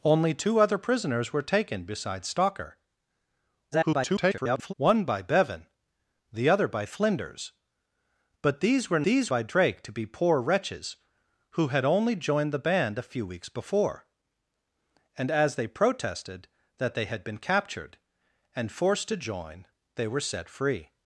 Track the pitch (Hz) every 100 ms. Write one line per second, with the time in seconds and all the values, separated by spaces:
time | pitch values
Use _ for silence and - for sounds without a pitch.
0 | 156 160 160 156 202 226 208 202 - 247
1 | 165 120 120 147 143 202 208 98 87 107
2 | 107 95 - - 190 196 78 - _ _
3 | _ _ _ _ _ _ _ - - 143
4 | 127 185 180 196 123 123 - 190 143 226
5 | 160 101 92 165 143 82 82 _ _ _
6 | _ _ _ 107 131 202 160 110 104 -
7 | 214 165 78 - - _ _ _ _ _
8 | _ _ _ _ 147 139 208 269 220 165
9 | 151 262 240 123 113 180 160 95 - 110
10 | 107 - 175 147 120 190 - 87 - -
11 | _ _ _ _ _ - 151 139 131 185
12 | 226 208 151 147 147 143 160 185 120 104
13 | - 127 95 90 - - - 202 170 65
14 | _ _ _ _ _ _ _ _ _ _
15 | _ - 131 156 151 139 113 - 220 254
16 | 104 87 - 92 - _ _ _ 123 -
17 | 101 107 113 104 - 196 202 - 73 -
18 | _ _ _ _ _ - 110 - 180 196
19 | - 214 113 92 80 82 95 _ _ -
20 | 113 135 - 95 82 - 135 107 78 _